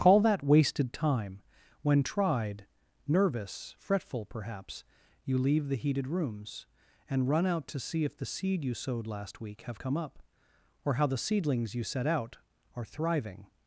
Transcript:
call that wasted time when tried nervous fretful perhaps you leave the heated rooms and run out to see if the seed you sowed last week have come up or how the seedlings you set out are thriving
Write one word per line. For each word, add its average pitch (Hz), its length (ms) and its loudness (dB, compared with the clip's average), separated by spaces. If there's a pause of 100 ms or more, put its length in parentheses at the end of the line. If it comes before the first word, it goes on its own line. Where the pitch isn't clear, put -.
call 190 200 8
that 214 200 2
wasted 143 520 4
time 110 500 -2 (400)
when 143 180 6
tried 120 640 0 (420)
nervous 143 720 0
fretful 139 480 -2
perhaps 104 580 -10 (420)
you 131 120 0
leave 143 320 2
the 135 60 0
heated 131 320 -2
rooms 131 580 -6 (420)
and 131 220 0
run 160 160 2
out 175 220 -2
to 143 120 -8
see 160 240 -2
if 143 140 -4
the 131 80 -6
seed 190 400 -4
you 127 80 -2
sowed 117 320 -4
last 104 340 -8
week 104 280 -10
have 117 120 -10
come 135 200 -4
up 165 240 -8 (640)
or 139 100 0
how 143 140 2
the 131 100 0
seedlings 131 560 0
you 117 80 -2
set 123 240 -4
out 139 300 -2 (400)
are 117 80 -6
thriving 139 640 -4 (180)